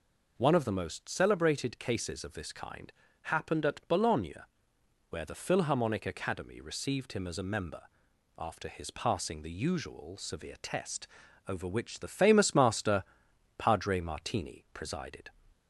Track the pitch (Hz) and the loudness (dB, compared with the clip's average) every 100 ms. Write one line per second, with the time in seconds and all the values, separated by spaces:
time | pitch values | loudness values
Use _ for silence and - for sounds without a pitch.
0 | _ _ _ _ 127 175 123 92 85 - | _ _ _ _ 4 4 4 -2 -2 -8
1 | - - 190 190 165 143 123 - - 117 | -10 2 2 4 4 2 -2 -4 -2 -2
2 | - - 78 - 78 - - - - _ | -2 -8 -10 -10 -10 -10 -10 -10 -14 _
3 | _ _ - 160 - 160 147 - _ 180 | _ _ -2 -2 2 2 2 -2 _ 4
4 | 233 180 82 - - _ _ _ _ _ | 6 4 0 -8 -18 _ _ _ _ _
5 | _ 82 78 - - 190 151 135 113 107 | _ -6 -6 -8 2 2 4 2 2 0
6 | 95 - - 110 62 62 73 - - 135 | -4 -4 -4 -4 -8 -14 -12 -6 -2 -4
7 | - 101 90 85 92 104 85 - - _ | -4 -6 -4 -4 -4 -4 -4 -10 -16 _
8 | _ _ _ - 82 - 80 - 73 - | _ _ _ -10 -10 -8 -12 -10 -12 -2
9 | 123 95 - 78 78 87 143 180 78 64 | 0 0 -2 -6 -8 -4 -2 -2 -4 -12
10 | 76 95 - 90 71 69 - 139 - - | -14 -12 -10 -10 -10 -14 -6 -6 -6 -12
11 | - - - - - 95 90 104 - - | -12 -20 -20 -16 -8 -6 -2 -4 -4 -10
12 | - - 202 214 196 165 123 - - 101 | -10 4 8 8 8 6 6 4 2 2
13 | - _ _ _ _ - - 104 101 92 | 0 _ _ _ _ 0 4 4 4 0
14 | 85 78 - 110 67 - _ - 78 80 | 0 -6 -4 -4 -4 -12 _ -12 -8 -8
15 | 67 - - _ _ _ | -8 -14 -18 _ _ _